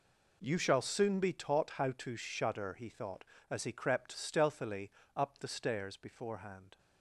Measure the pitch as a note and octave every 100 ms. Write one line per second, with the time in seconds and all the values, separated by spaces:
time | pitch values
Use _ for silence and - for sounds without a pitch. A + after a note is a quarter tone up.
0 | _ _ _ _ B2 E3 - C3+ - -
1 | G3+ F#3+ F#3+ - - D3 - - C3+ B2+
2 | C3+ A2+ - - A#2+ G#2+ G2 F#2 A#2 -
3 | G#2+ F#2 - - _ A#2 B2+ - C#3+ B2+
4 | - - - E3+ D3+ - A#2+ G2+ G2+ -
5 | - - C#3 - B2+ - C3+ G#2+ G2 -
6 | A2 - A#2 G#2+ G#2 F#2+ F#2+ - _ _